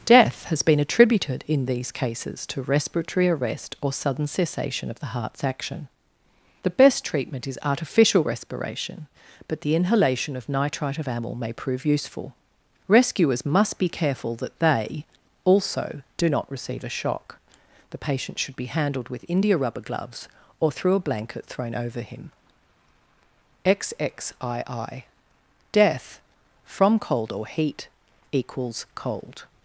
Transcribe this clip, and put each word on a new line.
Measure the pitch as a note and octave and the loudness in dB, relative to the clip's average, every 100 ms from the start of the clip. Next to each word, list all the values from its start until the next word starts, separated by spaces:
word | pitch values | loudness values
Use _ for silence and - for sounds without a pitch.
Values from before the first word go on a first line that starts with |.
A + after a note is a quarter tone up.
Death | - A#3+ C#3 - | 8 8 8 0
has | - D#3 | -4 0
been | - D3 | 4 4
attributed | C#3+ - A#3 A3+ - C3 - | 2 6 6 6 0 -4 -2
in | D3 B2+ | 0 0
these | B2 B2+ | -2 -4
cases | - B2 A#2 - - - | -4 -4 -2 -8 -10 -8
to | - | -6
respiratory | C3 C#3+ - F3 - F#3 F3+ | 0 0 0 -4 -2 0 2
arrest | D#3 A#2+ C#3 - - | 2 -2 -4 -10 -6
or | C#3 | -4
sudden | - C#3+ C3+ | -2 -2 -2
cessation | D3 - F3 - C3 - C3 | -2 0 -2 -2 -4 -4 -6
of | A#2 | -8
the | B2 | -6
heart's | A#2+ A2+ - | -6 -6 -4
action. | C#3 - - C#3 D3 _ _ _ _ _ _ _ | -4 -4 -8 -10 -12 _ _ _ _ _ _ _
The | F3+ | -4
best | - C4+ - | 6 6 6
treatment | - D3+ B2+ C3 C3+ | -4 -4 -4 -6 -6
is | B2+ | -4
artificial | D3 C#3 D#3 - A3 F#3 | -2 -2 2 6 6 6
respiration, | C#3+ B2 - B2+ - - - - D3+ _ - - - | 2 -4 -6 -6 -6 -6 -8 -10 -16 _ -20 -20 -8
but | D#3 | -4
the | D3 | 2
inhalation | E3 F3+ A3+ C#3+ B2+ - | 2 4 4 4 2 -4
of | B2+ A#2 | -6 -2
nitrite | C#3 C#3+ - C#3+ C#3 | 0 0 -2 -4 -4
of | C3+ | -4
amyl | A#2 A2+ | -4 -4
may | A#2 A#2 | -6 -6
prove | A#2 - B2+ | -6 -4 -2
useful. | D3+ D3 - - A2 - _ _ _ _ - | 2 2 0 -10 -12 -14 _ _ _ _ 4
Rescuers | A3 B3+ - D3 A#2+ | 4 4 2 2 2
must | C#3+ E3+ G#3 - | 2 2 0 0
be | F3 | -4
careful | - D#3 B2+ A#2+ A#2 | 0 -2 -2 -6 -6
that | B2+ _ | -8 _
they, | E3 B2 A2 D#3 - _ _ _ | 2 4 0 -8 -12 _ _ _
also, | - G3 - - - D3 - - | 4 4 4 -6 -6 -10 -12 -2
do | E3+ | 2
not | C3 - | 2 -2
receive | C3+ - A#2 | -10 -8 -8
a | A#2+ | -8
shock. | - C#3 - - - _ _ _ _ _ | -4 -4 -4 -8 -20 _ _ _ _ _
The | - | -6
patient | - C3+ - - | -2 -2 -4 -8
should | - B2+ | -8 -6
be | B2+ | -4
handled | D#3+ C#3+ C3+ A#2+ | -2 -2 -2 -6
with | B2 - | -10 -2
india | F3 G#3 F3 | 0 2 2
rubber | B2+ A2+ | 0 -4
gloves | G#2+ A#2 A#2 - - _ _ _ | -6 -8 -8 -12 -18 _ _ _
or | D#3 | 0
through | - F#3 G3 | 2 0 0
a | |
blanket | D#3+ A2+ A2+ A#2 - | 0 -4 -4 -10 -10
thrown | - A#2+ | -8 -4
over | A#2 A#2+ A#2 | -4 -4 -6
him. | A2+ A#2 - _ _ _ _ _ _ _ _ _ _ _ _ _ F3+ | -10 -12 -14 _ _ _ _ _ _ _ _ _ _ _ _ _ 2
XXII. | G3+ - - D3 - - - B2 A#2+ - A#2+ A2+ B2+ - _ _ _ _ _ _ | 2 -2 -4 -6 -4 -14 -8 -6 -6 -6 -8 -8 -10 -16 _ _ _ _ _ _
DEATH | G#3 G3+ - - - _ _ _ _ | 4 4 2 -10 -20 _ _ _ _
FROM | - - G3 A3 | -20 4 6 6
COLD | - B2+ A2 | 2 -2 0
OR | G2+ A2 | -6 -4
HEAT | - D#3 - - _ _ _ _ | -2 -2 -2 -16 _ _ _ _
equals | C#3 - - B2 A#2 - | -2 -2 -6 -6 -6 -12
Cold. | - C3 G#2+ - - - _ | -8 -6 -6 -10 -18 -20 _